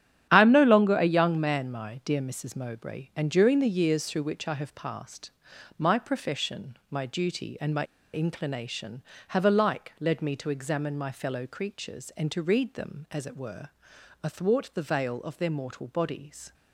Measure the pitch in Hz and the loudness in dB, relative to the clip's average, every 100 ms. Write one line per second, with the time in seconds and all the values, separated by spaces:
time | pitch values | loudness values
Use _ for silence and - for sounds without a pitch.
0 | _ _ _ 185 220 277 269 214 202 202 | _ _ _ 8 10 8 8 8 6 2
1 | 170 165 170 160 151 143 127 120 110 123 | 4 4 4 2 0 -2 -4 -8 -10 -10
2 | - 143 131 - 123 135 123 113 - 110 | -2 -2 -2 -8 -10 -8 -8 -8 -10 -12
3 | 135 - 151 175 214 277 262 185 165 156 | -10 -4 2 6 6 6 2 2 2 2
4 | - 160 147 165 - 143 147 - 135 107 | 0 -4 -4 -6 -6 -6 -8 -8 -10 -10
5 | - - - _ _ - - - 160 226 | -14 -18 -20 _ _ -20 -20 -2 2 2
6 | - 269 - 139 - 120 135 120 _ 139 | 0 -4 -4 -4 -6 -8 -12 -18 _ -8
7 | 131 - 180 - 113 120 147 147 - _ | -6 -2 -4 -4 -10 -6 -2 -2 -4 _
8 | _ - 165 - 147 131 117 - 110 127 | _ -4 -2 -2 -6 -6 -8 -10 -10 -14
9 | - - - 190 202 202 208 135 - _ | -18 -20 -2 4 4 6 2 0 -10 _
10 | 156 160 151 139 156 139 131 143 147 143 | -2 0 -2 -4 -4 -4 -2 -2 -2 -4
11 | 139 - 139 127 127 - 202 - - - | -6 -6 -6 -6 -8 -8 -8 -8 -12 -12
12 | - - 156 180 160 226 254 - - - | -14 -6 -4 -2 2 2 2 -6 -10 -12
13 | 156 151 139 180 123 95 143 _ _ - | -10 -8 -8 -10 -10 -10 -14 _ _ -20
14 | - _ 156 - 180 254 277 - 151 147 | -20 _ -10 -2 2 2 0 -8 -2 0
15 | 127 123 160 - 170 151 127 - 127 170 | 0 -4 -8 -4 -2 -2 -6 -10 -6 -2
16 | 165 139 143 - - _ _ | -2 -4 -12 -18 -20 _ _